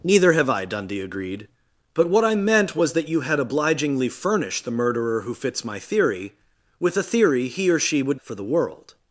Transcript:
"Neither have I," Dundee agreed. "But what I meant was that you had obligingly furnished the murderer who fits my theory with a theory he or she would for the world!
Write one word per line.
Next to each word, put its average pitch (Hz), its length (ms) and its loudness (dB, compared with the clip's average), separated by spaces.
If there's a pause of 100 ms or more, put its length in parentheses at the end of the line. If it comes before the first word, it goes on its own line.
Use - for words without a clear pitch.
"Neither 180 280 6
have 151 180 2
I," 98 160 0
Dundee 98 360 -6
agreed. 95 460 -8 (460)
"But 170 160 2
what 214 160 4
I 220 80 2
meant 208 420 2
was 160 180 2
that 160 140 0
you 160 140 0
had 143 180 0
obligingly 139 680 0
furnished 170 560 -4
the 123 80 -6
murderer 117 480 0
who 110 140 -8
fits - 280 -6
my 107 140 -8
theory 101 560 -2 (460)
with 175 180 -2
a 196 60 0
theory 156 440 2
he 180 220 -2
or 170 80 4
she 143 240 0
would 131 200 -2
for - 140 -12
the 98 100 -8
world! 117 480 -2 (180)